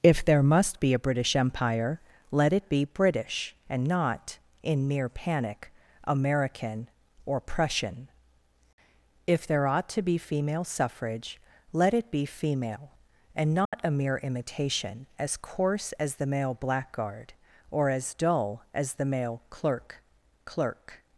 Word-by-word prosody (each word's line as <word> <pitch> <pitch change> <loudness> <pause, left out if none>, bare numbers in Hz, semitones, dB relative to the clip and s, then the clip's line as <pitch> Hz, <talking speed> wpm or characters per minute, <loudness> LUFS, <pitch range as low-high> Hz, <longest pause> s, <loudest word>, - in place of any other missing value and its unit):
If 165 -2 +9
there 150 -3 +7
must 160 +8 +6
be 135 -2 +4
a 125 +1 +1
British 125 -1 +3
Empire, 125 +1 +1 0.3
let 145 +4 +5
it 195 0 +1
be 145 -1 +3
British, 175 - +1 0.2
and 130 -1 -1
not, 170 +2 0 0.2
in 140 -4 +1
mere 140 -3 0
panic, 125 - -4 0.3
American 135 -5 0 0.3
or - - -1
Prussian. 125 +2 -1 1.2
If 170 -2 +3
there 145 -3 +3
ought 180 +7 +1
to 220 - 0
be 175 -3 +2
female 150 0 -2
suffrage, 115 -7 -3 0.3
let 180 +5 +5
it 235 -1 +1
be 145 -2 0
female, 140 -3 -3 0.5
and 155 0 +2
not 190 +4 +1
a 165 - +2
mere 135 -2 +1
imitation 125 -3 -3
as 145 0 -1
coarse 195 +1 -1
as 145 -2 -2
the 140 - -3
male 140 -3 -1
blackguard 130 -5 -4 0.4
or 145 -2 +2
as 130 0 -2
dull 145 -11 +1
as 140 -2 -1
the 140 - -3
male 125 -3 -2
clerk - - -3 0.5
clerk. - - -5
140 Hz, 140 wpm, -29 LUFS, 130-160 Hz, 1.2 s, If